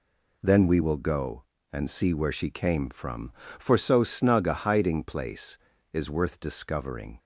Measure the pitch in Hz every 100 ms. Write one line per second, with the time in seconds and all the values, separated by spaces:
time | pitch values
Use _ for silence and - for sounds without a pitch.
0 | _ _ _ _ 95 98 92 87 80 73
1 | 71 73 64 60 _ _ _ 71 71 -
2 | 92 78 76 - 80 - 92 80 65 -
3 | 69 58 58 - - - - 120 - 127
4 | 113 - 123 117 85 73 107 107 92 80
5 | - 78 62 - - - _ _ _ 80
6 | 71 76 87 - 76 - - 76 65 60
7 | 53 57